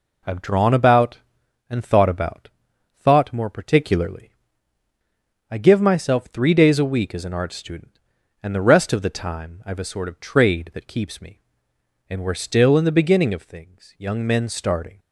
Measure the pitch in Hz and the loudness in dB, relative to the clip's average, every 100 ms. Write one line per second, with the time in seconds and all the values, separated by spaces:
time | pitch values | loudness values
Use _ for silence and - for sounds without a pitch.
0 | _ _ - 92 - 98 107 127 123 120 | _ _ -10 -10 -4 0 2 4 4 4
1 | 120 - _ _ _ _ _ 123 - 107 | 2 -6 _ _ _ _ _ -10 2 2
2 | 95 87 87 - _ _ _ _ _ _ | 2 0 -8 -10 _ _ _ _ _ _
3 | - 147 139 117 110 - - 151 - 90 | 2 2 2 -6 -8 -10 0 0 2 -2
4 | 85 - - _ _ _ _ _ _ _ | -2 -10 -20 _ _ _ _ _ _ _
5 | _ _ _ _ _ 113 104 196 202 175 | _ _ _ _ _ 0 4 4 4 0
6 | - 127 - - 151 170 156 147 139 131 | 0 -2 -2 -2 2 6 4 4 0 -2
7 | 95 87 90 87 90 - - 85 - _ | -4 -6 -8 -8 -8 -10 -14 -16 -16 _
8 | _ _ _ _ 101 98 98 170 - 110 | _ _ _ _ -8 0 4 4 2 -4
9 | 92 - 90 82 80 85 98 92 90 101 | -4 -6 -10 -10 -14 -16 -12 -10 -10 -8
10 | 90 85 - 143 117 85 85 - - 117 | -10 -12 -2 2 2 2 -6 -16 -10 -10
11 | 101 - 90 _ _ _ _ _ _ _ | -10 -12 -20 _ _ _ _ _ _ _
12 | _ 95 92 87 - 117 127 147 160 156 | _ -8 -6 -8 -2 2 4 4 2 0
13 | 156 190 139 90 _ 87 85 92 - _ | 2 0 0 -4 _ -20 -20 _ -20 _
14 | 98 110 113 117 117 - 107 87 80 - | -8 -6 -2 -2 -2 -6 -4 -4 -6 -20
15 | _ | _